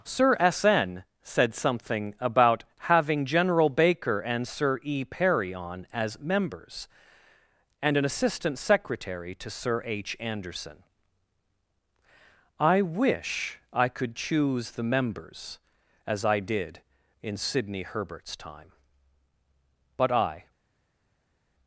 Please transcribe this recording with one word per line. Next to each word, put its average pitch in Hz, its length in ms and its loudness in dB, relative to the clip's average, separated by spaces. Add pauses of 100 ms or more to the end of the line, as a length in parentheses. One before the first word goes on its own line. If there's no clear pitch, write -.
Sir 262 360 4
S 175 260 2
N 98 380 2 (180)
said 120 320 2
something 110 640 -2
about 120 440 4 (160)
having 151 460 2
General 165 440 4
Baker 151 500 2
and 120 280 -2
Sir 135 360 0
E. 143 220 -4
Perry 131 480 2
on 90 400 -8
as 110 260 -2
members 160 680 -4 (920)
and 147 160 2
an 143 80 2
assistant 156 520 -2
secretary 95 760 -2
to - 140 -12
Sir 117 340 -2
H. 107 360 -6
Anderson. 90 640 -8 (1800)
(I 175 220 6
wish 180 760 -2 (120)
I 123 180 2
could 120 260 -4
choose 139 560 0
the 117 120 -6
members 117 760 -4 (480)
as 107 160 -2
I 107 160 2
did 95 420 -4 (400)
in 104 140 -6
Sidney 101 480 -4
Herbert's 87 540 -10
time.) 76 340 -16 (1300)
But 127 160 2
I 90 320 0 (1200)